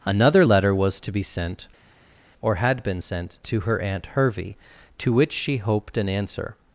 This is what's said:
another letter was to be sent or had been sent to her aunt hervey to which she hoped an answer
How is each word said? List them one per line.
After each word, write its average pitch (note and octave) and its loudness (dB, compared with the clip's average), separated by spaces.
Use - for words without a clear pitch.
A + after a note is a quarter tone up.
another C3 6
letter G2+ 6
was F#2+ 0
to - -8
be G2+ -2
sent F2 -6
or A2 0
had B2 0
been F2+ -4
sent F2 -8
to A2+ -2
her A2+ -2
aunt G2 -6
hervey G#2 -2
to B2 0
which C#3 2
she C#3 -4
hoped G#2+ -2
an G2+ -2
answer G2 -4